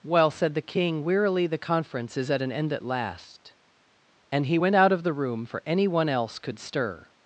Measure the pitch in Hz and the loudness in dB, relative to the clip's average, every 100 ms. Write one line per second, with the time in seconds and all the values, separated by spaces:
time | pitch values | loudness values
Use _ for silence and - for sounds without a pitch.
0 | 147 170 156 - 165 151 - 196 175 160 | 4 4 4 4 0 0 -2 -2 0 0
1 | 151 196 208 185 170 156 - 165 156 127 | 0 2 2 2 0 -2 0 -2 0 -6
2 | 117 135 131 139 131 127 156 147 120 127 | -4 -4 -2 0 0 -2 -2 -4 -4 -4
3 | 110 92 - - - _ _ _ _ _ | -4 -8 -18 -20 -20 _ _ _ _ _
4 | _ _ _ 143 139 165 180 196 185 185 | _ _ _ -2 0 2 4 6 6 4
5 | 170 143 135 113 117 - - 175 196 170 | -2 -2 -4 -4 -6 -8 -2 0 2 2
6 | 160 131 113 - - 110 - 151 113 85 | 2 0 -2 -6 -10 -10 -8 -4 -4 -6
7 | - _ | -18 _